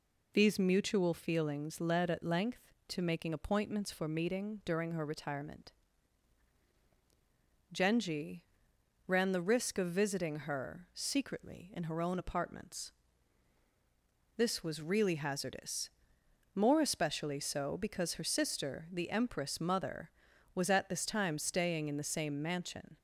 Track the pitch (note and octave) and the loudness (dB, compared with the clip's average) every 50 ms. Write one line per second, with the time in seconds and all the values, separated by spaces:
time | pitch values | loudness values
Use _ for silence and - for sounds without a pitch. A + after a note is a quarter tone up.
0 | _ _ _ _ _ _ _ G#3 G#3 G#3+ F#3+ - F#3+ F#3 F#3 G3 G3+ - - G3+ | _ _ _ _ _ _ _ 6 6 6 6 4 4 4 4 4 2 2 2 2
1 | F3+ F3 E3 - - - E3 E3 D#3 D3+ C#3+ C#3+ D3 D#3+ - - E3+ E3 E3 F3 | 2 2 0 -2 -2 0 0 2 2 0 -2 -4 -6 -6 -6 -2 0 2 4 4
2 | F3+ F3 E3 - - E3 E3+ F3 G3+ B3 B3 - - - - _ _ - - - | 4 2 0 -2 0 0 2 2 2 0 -2 -6 -16 -20 -20 _ _ -6 -2 0
3 | F3+ E3+ E3 D#3+ - E3 D#3+ C#3+ - - G3+ G#3 G#3 - G3 G#3+ G3+ - - - | 2 2 2 0 0 -4 -4 -4 0 2 2 2 2 0 -2 -4 -4 -4 -6 -4
4 | E3+ D#3 D#3 E3 E3 F3 F#3 F#3+ G3+ G#3 A3 G#3 - - E3 D#3+ E3 E3 E3+ D#3+ | -4 -2 0 0 0 0 -2 -4 -4 -6 -8 -6 -2 -2 0 0 0 -2 -2 -2
5 | D#3 D3 D#3 - - D3+ C#3+ C#3+ D3 D#3+ - - - - _ _ _ _ _ _ | -2 -4 -4 -6 -4 -4 -4 -4 -6 -8 -12 -14 -18 -20 _ _ _ _ _ _
6 | _ _ _ _ _ _ _ _ _ _ _ _ _ _ _ _ _ _ _ _ | _ _ _ _ _ _ _ _ _ _ _ _ _ _ _ _ _ _ _ _
7 | _ _ _ _ _ _ _ _ _ _ _ _ _ _ F3 - F#3 G3 A3+ A#3+ | _ _ _ _ _ _ _ _ _ _ _ _ _ _ 0 2 4 4 4 4
8 | G3+ F3+ D#3 D3 D3+ F3 F3+ F3 _ _ _ _ _ _ _ _ _ _ _ _ | 2 0 -2 -4 -4 -6 -10 -14 _ _ _ _ _ _ _ _ _ _ _ _
9 | _ - F#3 F#3 F#3+ F#3+ F#3 F3+ E3+ F#3+ A#3 B3+ - - - - F#3 F3 E3+ F#3+ | _ 2 2 4 4 4 2 2 4 4 2 2 2 0 0 0 -2 2 2 2
10 | G#3+ G#3 G3+ F#3 F3 D#3+ D3 D3+ C#3 D3 C#3+ C3+ - - - F3 F3+ _ _ - | 2 2 2 -2 -2 -2 -2 -4 -4 -4 -4 -2 -4 -6 -8 -12 -16 _ _ -6
11 | - - - C#4 C4+ - - - - - - - - F3+ G#3+ E3+ F3 D#3+ D#3+ E3 | -4 0 0 0 0 0 -8 -10 -10 -12 -14 -14 -14 -10 -6 -6 -4 -2 -2 0
12 | E3+ F3 F#3 F#3 - - - F3+ E3+ - - - - - - - - - _ _ | 0 0 0 -2 -4 -2 -2 -2 -2 -2 -6 -14 -14 -12 -12 -12 -12 -12 _ _
13 | _ _ _ _ _ _ _ _ _ _ _ _ _ _ _ _ _ _ _ _ | _ _ _ _ _ _ _ _ _ _ _ _ _ _ _ _ _ _ _ _
14 | _ _ _ _ _ _ _ - A#3 A3+ - - - E3 D#3 D#3 D3+ D#3+ G3 A3 | _ _ _ _ _ _ _ 0 2 2 2 -2 -2 -4 -4 -4 -2 0 2 4
15 | G#3+ F#3+ E3+ C#3+ D3+ D3 C#3 C#3 - B2+ - - - - - - - - _ _ | 4 4 2 2 0 -2 -2 -2 -4 -6 -8 -8 -8 -6 -6 -6 -6 -8 _ _
16 | - _ _ _ _ _ _ _ _ _ _ G3 G#3 A#3+ D4 D#4+ D4 - - - | -20 _ _ _ _ _ _ _ _ _ _ 4 6 6 6 6 4 2 2 0
17 | F3 D3+ - - - D3+ C#3 C#3+ - - - D3+ C#3 D3 E3 F3 G3 G#3 - - | 0 0 0 -2 -2 -4 -4 -4 -4 -2 -2 -2 -2 -2 -2 -2 -4 -4 -2 -2
18 | F3 D#3+ - - D#3+ - - - D4+ - - - - C#3 - - D#3+ E3 F#3+ F3 | -2 -2 -2 -4 -2 0 0 0 0 0 -2 -4 -4 -4 -4 -6 -10 -8 -6 -6
19 | E3+ - - G#3+ B3 A#3 - - C#3 C#3 - - D#3+ F3 F#3 F#3+ D3 - - - | -4 -2 0 0 0 0 0 -4 -4 -4 -4 -2 0 0 0 0 0 -4 -6 -8
20 | - - _ _ _ _ _ _ _ _ _ F#3 F3+ G3 F#3+ F#3+ - - F3+ - | -12 -14 _ _ _ _ _ _ _ _ _ -2 4 4 4 4 4 0 -4 -2
21 | - - - G#3+ G3+ F3 D3+ D3+ - - - F#3 F3 F3 E3+ D#3 D3+ D3 C#3+ D3 | -2 0 0 0 2 2 0 0 -2 0 0 2 2 2 0 0 0 -2 -2 -2
22 | D3 - - E3 D#3 D3+ C#3+ C#3+ D3+ E3 F3+ F3+ F3 - - F#2 - - - _ | -2 -2 -2 0 0 0 -2 -2 -2 0 -2 -2 -4 -6 -10 -10 -12 -14 -20 _